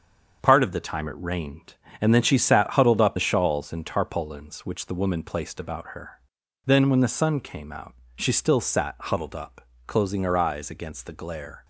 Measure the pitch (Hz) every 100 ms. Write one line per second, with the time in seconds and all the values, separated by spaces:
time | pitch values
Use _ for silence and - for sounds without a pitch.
0 | _ _ _ _ - 139 110 87 - 80
1 | 78 - 87 90 73 76 - _ - -
2 | 110 117 - 127 - 117 101 - 123 110
3 | 107 - - 101 87 73 - 82 82 104
4 | 95 92 78 73 73 - - 90 - 90
5 | 95 85 80 85 80 - 82 82 - 82
6 | 78 - _ _ _ _ - 135 135 131
7 | 123 - 156 147 - 85 76 73 - -
8 | - - - 120 - 131 - - 73 -
9 | - 90 78 82 71 - _ _ - 113
10 | 98 98 92 90 85 76 73 76 80 78
11 | - 78 85 80 71 -